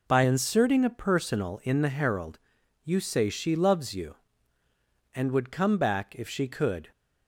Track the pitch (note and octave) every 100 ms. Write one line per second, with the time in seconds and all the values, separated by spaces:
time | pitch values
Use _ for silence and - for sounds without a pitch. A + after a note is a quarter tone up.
0 | _ B2+ C3 C3 - G#3+ A#3+ C4+ B3+ A#3+
1 | G#3 F3+ - G#2+ F#2 G2 B2+ C#3 D3 C3+
2 | C#3 G2 D#2+ - _ _ _ _ - F#3
3 | - - G#2 - E3 D#3+ F#3+ F#3 A#2+ G2
4 | D#2 - _ _ _ _ _ _ _ _
5 | _ C3 C3 C3 B2+ - G3 G#3 B2+ G2
6 | - - A2+ - C3+ - C#3+ F2 - _
7 | _ _